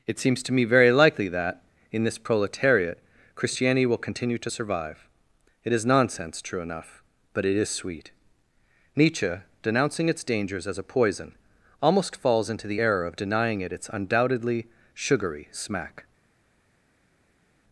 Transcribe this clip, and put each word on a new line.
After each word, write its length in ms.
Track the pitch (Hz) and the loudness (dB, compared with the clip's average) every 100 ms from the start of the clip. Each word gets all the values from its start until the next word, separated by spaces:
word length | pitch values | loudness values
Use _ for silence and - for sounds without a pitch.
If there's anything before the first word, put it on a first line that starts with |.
| - | -6
It 120 | 107 | -2
seems 220 | 135 123 | 0 0
to 100 | - | 0
me 100 | 127 | 0
very 280 | 113 127 123 | 4 8 8
likely 360 | 127 156 - 98 | 8 6 4 -4
that, 320 | 87 87 - _ _ _ | -2 -4 -6 _ _ _
in 120 | 110 | -2
this 140 | 113 - | -2 -4
proletariat, 840 | - 110 101 - 135 117 85 - _ _ _ | -2 0 0 0 2 2 0 -6 _ _ _
Christianity 500 | - 120 - 127 131 | -6 -4 0 0 2
will 140 | 127 113 | 2 0
continue 380 | - 101 120 117 | -4 -4 -4 -4
to 120 | 120 | -6
survive. 580 | - 107 87 78 - _ _ _ _ _ _ | -8 -4 -4 -6 -12 _ _ _ _ _ _
It 80 | 110 | 0
is 120 | 117 | 0
nonsense, 580 | 113 135 113 - 82 - | 4 4 2 -2 -10 -12
true 200 | - 92 | -10 -8
enough, 400 | 85 82 - - _ _ _ | -8 -10 -12 -20 _ _ _
but 120 | 110 95 | -2 0
it 100 | 98 | 0
is 140 | 101 | 0
sweet. 420 | - 92 80 - _ _ _ _ _ _ _ _ - | -4 -8 -10 -14 _ _ _ _ _ _ _ _ 2
Nietzsche, 340 | 156 - 95 90 - _ | 4 4 -4 -4 -12 _
denouncing 460 | 110 117 147 - 165 | -2 0 0 0 -2
its 160 | 156 | -2
dangers 420 | - 110 98 98 95 | -2 -2 -2 -6 -8
as 120 | 95 | -8
a 60 | |
poison, 500 | - 131 110 85 78 _ _ _ _ _ | -4 2 2 0 -12 _ _ _ _ _
almost 340 | 147 190 175 - | 2 2 0 -4
falls 340 | 131 113 104 | 0 0 0
into 180 | 107 104 | -6 -4
the 140 | 104 | 0
error 260 | 113 98 | 0 0
of 100 | 85 | -2
denying 460 | 82 98 110 117 104 | -6 -2 0 0 -2
it 120 | 90 | -6
its 160 | 87 - | -8 -8
undoubtedly 760 | 107 95 117 127 127 117 117 110 _ _ | -8 0 2 2 0 -2 -4 -6 _ _
sugary 540 | - - 127 92 73 - | -12 0 0 0 -8 -14
smack. 560 | - - 95 78 - - _ _ _ _ _ _ _ _ _ _ _ _ _ _ _ _ | -14 -8 -8 -8 -16 -20 _ _ _ _ _ _ _ _ _ _ _ _ _ _ _ _